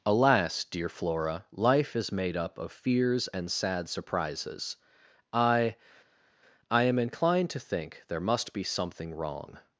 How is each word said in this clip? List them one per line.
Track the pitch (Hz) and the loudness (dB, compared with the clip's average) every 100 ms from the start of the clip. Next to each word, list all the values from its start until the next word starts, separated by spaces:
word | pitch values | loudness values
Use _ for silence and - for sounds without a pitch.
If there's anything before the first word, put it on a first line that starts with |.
Alas, | - 107 135 117 85 - | 2 4 6 6 4 -4
dear | - 87 85 | -6 -6 -6
Flora, | - 87 80 80 80 - | -4 -2 0 -2 -4 -10
life | - 113 139 139 | 0 4 4 2
is | 117 104 | -4 -4
made | 98 92 | -2 -2
up | 85 82 - | -2 -4 -6
of | 85 | -12
fears | - 127 123 123 123 - | -6 0 2 2 0 -2
and | 95 87 | -6 -4
sad | - 98 90 85 | -4 -2 -2 -4
surprises. | - - 92 78 71 - - - - _ _ _ _ _ | -8 -4 -4 -2 -6 -10 -10 -10 -12 _ _ _ _ _
I, | 117 120 120 117 110 - - _ _ _ _ _ _ _ | 2 4 4 2 -2 -20 -20 _ _ _ _ _ _ _
I | 117 | 4
am | 123 123 | 4 4
inclined | 117 - 170 180 185 | 0 2 2 2 0
to | 135 | -4
think | - 90 78 - _ | -4 -4 -4 -14 _
there | 82 | -4
must | 95 117 - | 0 0 -2
be | 101 | -6
something | 92 - 90 - 82 | -6 -4 -6 -6 -10
wrong." | 80 78 71 - - _ | -6 -6 -6 -12 -18 _